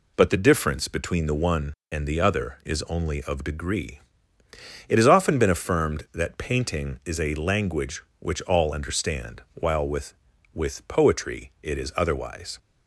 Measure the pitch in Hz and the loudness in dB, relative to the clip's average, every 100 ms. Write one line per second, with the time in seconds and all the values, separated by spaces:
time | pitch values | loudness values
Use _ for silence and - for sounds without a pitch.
0 | _ - 90 - 113 147 73 64 - - | _ 2 4 6 6 4 2 -2 -4 -6
1 | - 87 78 76 87 82 73 - _ 78 | -2 -2 0 0 0 0 -2 -10 _ -6
2 | 73 80 98 90 64 - - 76 - 85 | -2 2 2 2 -6 -10 -6 -6 -2 -4
3 | 80 71 71 71 73 78 85 101 62 - | -2 -4 -4 -6 -6 -6 -4 -4 -6 -14
4 | _ _ _ _ _ - - - - 110 | _ _ _ _ _ -20 -20 -20 2 6
5 | 117 185 185 143 104 87 - 87 78 76 | 8 8 6 4 4 2 0 0 0 -4
6 | - 82 85 - - 123 120 76 71 65 | -8 -4 -4 -6 -4 -2 -2 -4 -6 -8
7 | - 80 78 76 85 104 98 80 69 - | -6 -4 -2 -2 0 0 0 -2 -4 -8
8 | _ _ - 82 - 90 76 73 69 - | _ _ -6 -6 2 2 2 -2 -6 -4
9 | 90 71 57 58 - - 82 78 73 73 | -4 -4 -8 -14 -20 -4 -2 0 0 -4
10 | - _ _ _ _ - 76 - - - | -6 _ _ _ _ -6 -4 -6 -4 4
11 | 147 - - 60 - _ 76 71 65 - | 4 4 -4 -10 -14 _ -6 -6 -4 -2
12 | 82 67 62 - - - _ _ | 0 -2 -6 -12 -14 -16 _ _